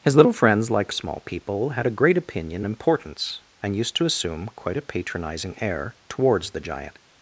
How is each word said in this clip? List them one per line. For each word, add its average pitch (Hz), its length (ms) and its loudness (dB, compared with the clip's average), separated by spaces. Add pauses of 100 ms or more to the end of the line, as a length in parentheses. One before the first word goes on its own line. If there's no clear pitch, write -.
His 139 120 4
little 160 180 8
friends, 110 380 4
like 104 240 0
small 76 360 -6
people, 101 440 -4
had 120 160 -4
a 123 60 2
great 143 260 4
opinion 85 480 -6
importance, - 760 -2 (220)
and 101 120 -2
used 113 220 -4
to 165 80 -2
assume 90 500 -4
quite - 220 -6
a 147 60 -6
patronizing 85 800 -8
air 90 340 -4 (140)
towards 120 420 2
the 78 100 -8
Giant. 73 380 -10 (240)